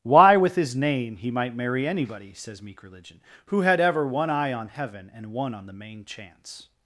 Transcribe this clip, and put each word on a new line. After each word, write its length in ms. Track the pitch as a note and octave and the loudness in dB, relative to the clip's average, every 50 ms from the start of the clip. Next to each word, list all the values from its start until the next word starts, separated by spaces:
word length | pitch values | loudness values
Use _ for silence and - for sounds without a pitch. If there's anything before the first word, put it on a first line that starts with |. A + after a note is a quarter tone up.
| _ | _
"Why, 320 | A#2 C3+ D#3 F#3 G3 G3+ | 8 8 10 10 10 8
with 200 | G3 F#3 F3+ F#3 | 6 4 2 2
his 200 | F#3 E3 B2+ A#2+ | 0 -2 0 -2
name, 420 | C3 C#3 D3 C#3+ B2+ A#2+ A2+ A2 | -2 -2 0 0 -2 -4 -6 -8
he 120 | F2 G2+ B2 | -6 -6 -4
might 260 | A#2+ B2 B2 B2+ A#2 | -2 -2 -4 -4 -6
marry 320 | A#2+ B2 B2 B2+ C3 C3+ | -6 -4 -2 -2 -2 -2
anybody," 460 | D3+ F#3+ F#3 C#3 G#2 A2+ G2+ G2+ G2 F#2+ | -2 -2 -4 -4 -4 -6 -14 -16 -18 -18
says 300 | - - A#2 G#2 F2+ G2+ | -18 -16 -16 -16 -16 -18
meek 180 | G#2 F#2 - | -18 -18 -20
Religion, 400 | - F#2+ F#2 F#2 F2 - E2+ - _ _ - - _ | -20 -20 -20 -20 -20 -20 -20 -20 _ _ -20 -20 _
who 160 | - G3 G3+ | -2 0 2
had 180 | F3+ F#3 F#3 E3+ | 4 4 4 4
ever 280 | E3+ F3 E3 D#3 D3 | 4 2 2 2 0
one 240 | C3+ B2 C#3+ D#3+ D#3+ | 0 0 -2 -2 0
eye 200 | D3 D3 D3 C#3 | 0 -2 -2 -2
on 180 | B2+ A2+ A2 G#2+ | -4 -6 -8 -10
Heaven 420 | - D3 C#3+ A#2 G2+ G2+ F#2 F#2+ - | -10 -10 -10 -10 -10 -16 -18 -18 -18
and 180 | A#2 A2 G#2+ | -16 -14 -10
one 220 | A2 B2 C#3 C3 A2+ | -8 -6 -6 -6 -8
on 140 | G2+ F#2+ | -10 -14
the 100 | G2 F#2+ | -16 -16
main 280 | G2 G#2+ G#2+ A2 G#2+ G2+ | -16 -16 -16 -16 -18 -16
chance. 640 | - - - G#2 F2 E2 _ _ - - - - _ _ _ _ | -16 -16 -16 -16 -20 _ _ _ -20 -20 -20 -20 _ _ _ _